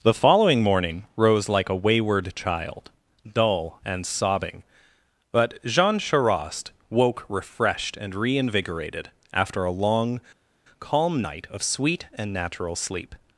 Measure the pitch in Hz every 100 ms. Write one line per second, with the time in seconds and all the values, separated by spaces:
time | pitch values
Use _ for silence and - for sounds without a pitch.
0 | 113 110 135 196 208 127 104 95 87 85
1 | 101 - 110 107 101 98 92 92 104 113
2 | 107 101 90 - 95 85 80 - - _
3 | _ _ 110 113 113 92 80 - 101 90
4 | 90 - 98 98 87 92 _ _ _ _
5 | _ _ _ 117 117 - 123 117 196 214
6 | - 147 117 90 76 - - _ _ 113
7 | 123 117 - 98 - - 110 87 - -
8 | 104 95 117 135 131 101 92 82 78 82
9 | - _ _ - 95 101 90 90 104 113
10 | 117 123 - _ _ _ _ _ - 147
11 | 170 156 87 76 - 101 - - 143 175
12 | - - 104 95 87 - 87 85 - 90
13 | - - _